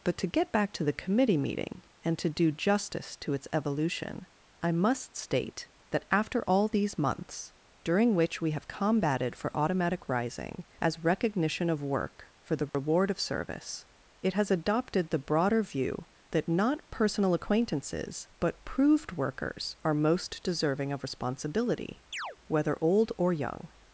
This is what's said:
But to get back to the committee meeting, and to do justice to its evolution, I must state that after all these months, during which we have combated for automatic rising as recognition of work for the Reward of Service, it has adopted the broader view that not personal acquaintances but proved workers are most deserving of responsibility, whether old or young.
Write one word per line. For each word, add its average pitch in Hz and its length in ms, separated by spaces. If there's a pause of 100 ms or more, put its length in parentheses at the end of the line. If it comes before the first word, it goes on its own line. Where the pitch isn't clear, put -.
But 175 140
to 185 100
get 311 240
back 208 220
to - 100
the 147 100
committee 208 440
meeting, - 440 (220)
and 165 140
to - 120
do 160 220
justice 175 680
to - 160
its 139 200
evolution, 151 720 (380)
I 170 80
must 196 440
state - 520 (240)
that - 200
after 214 320
all 196 240
these 208 300
months, - 560 (300)
during 214 320
which 165 260
we 160 100
have 151 160
combated 170 680
for - 200
automatic 175 540
rising 120 560 (140)
as 160 240
recognition 175 680
of 151 140
work 139 480 (100)
for - 140
the 143 100
Reward 156 460
of 185 80
Service, - 680 (360)
it 190 120
has 202 180
adopted 190 600
the 156 80
broader 185 440
view 131 420 (260)
that 160 180
not 208 420
personal 208 420
acquaintances - 960 (120)
but - 240
proved 294 500
workers - 680
are 160 100
most 151 500
deserving 143 500
of 139 100
responsibility, 151 1000 (440)
whether 151 340
old 196 360
or 175 160
young. 143 360 (240)